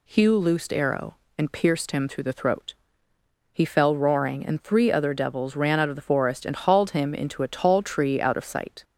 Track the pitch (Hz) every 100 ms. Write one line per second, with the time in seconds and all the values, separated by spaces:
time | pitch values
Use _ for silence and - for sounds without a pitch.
0 | _ - 214 220 170 170 - - 139 -
1 | - _ _ - 151 - 175 160 - 143
2 | 135 - 135 - 127 - - - _ _
3 | _ _ _ _ _ - 160 160 147 147
4 | 143 143 135 139 143 156 - 220 240 151
5 | 143 139 131 131 131 143 147 156 151 139
6 | - 139 127 - - - - 196 196 151
7 | 143 151 147 - 135 - 180 190 202 -
8 | 139 135 131 - - - - - _